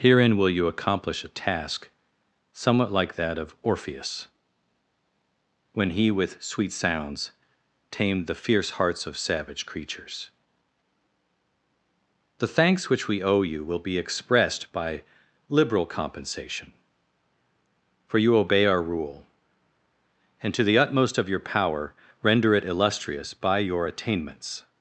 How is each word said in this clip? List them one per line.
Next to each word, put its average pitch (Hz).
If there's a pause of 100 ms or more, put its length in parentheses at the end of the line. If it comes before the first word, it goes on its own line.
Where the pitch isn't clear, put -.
Herein 123
will 98
you 87
accomplish 90
a -
task 82 (640)
somewhat 120
like 92
that 82
of 78
Orpheus, - (1500)
when 98
he 107
with 95
sweet -
sounds 78 (600)
tamed 95
the -
fierce 104 (100)
hearts 87
of 73
savage 76
creatures. - (2000)
The 120
thanks 180
which 127
we 101
owe 98
you 78
will 85
be 92
expressed -
by 82 (460)
liberal 123
compensation, - (1300)
for 113
you 113
obey 101
our 92
rule, 78 (1120)
and 107
to 120
the 104
utmost 135
of 95
your 95
power 78 (280)
render 110
it 101
illustrious 90
by 98
your 90
attainments". 78 (140)